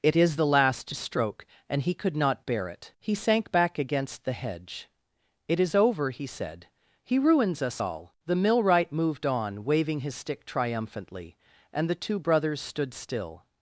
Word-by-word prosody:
It 155 Hz, +1 st, +5 dB
is 170 Hz, -2 st, +5 dB
the 160 Hz, -1 st, +3 dB
last 135 Hz, -4 st, +3 dB
stroke, -, -, -3 dB, 0.2 s
and 140 Hz, 0 st, -1 dB
he 180 Hz, +6 st, 0 dB
could 190 Hz, -4 st, -3 dB
not 140 Hz, -3 st, +1 dB
bear 110 Hz, -8 st, -2 dB
it. 85 Hz, -, -16 dB
He 215 Hz, -, -2 dB
sank 220 Hz, +1 st, +1 dB
back 175 Hz, -2 st, +3 dB
against 135 Hz, -1 st, -3 dB
the 130 Hz, -, -2 dB
hedge. 100 Hz, -9 st, -8 dB, 0.6 s
'It 165 Hz, +3 st, +1 dB
is 185 Hz, +1 st, +2 dB
over!' 200 Hz, -, +4 dB
he 135 Hz, +2 st, -8 dB
said. 85 Hz, -8 st, -9 dB, 0.4 s
'He 255 Hz, +2 st, +1 dB
ruins 265 Hz, -, +4 dB
us 125 Hz, -2 st, -2 dB
all!' 85 Hz, +2 st, -5 dB
The 175 Hz, +1 st, +1 dB
millwright 190 Hz, -5 st, +4 dB
moved 155 Hz, -2 st, -1 dB
on, 105 Hz, -6 st, -2 dB
waving 150 Hz, 0 st, +1 dB
his 145 Hz, -1 st, -5 dB
stick 145 Hz, +1 st, -8 dB
triumphantly, 110 Hz, -, -5 dB, 0.4 s
and 155 Hz, +3 st, -1 dB
the 175 Hz, -, +1 dB
two 205 Hz, +4 st, -3 dB
brothers 155 Hz, -3 st, +1 dB
stood 140 Hz, -5 st, -5 dB
still. 90 Hz, -12 st, -7 dB
145 Hz, 175 wpm, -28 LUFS, 125-175 Hz, 0.6 s, It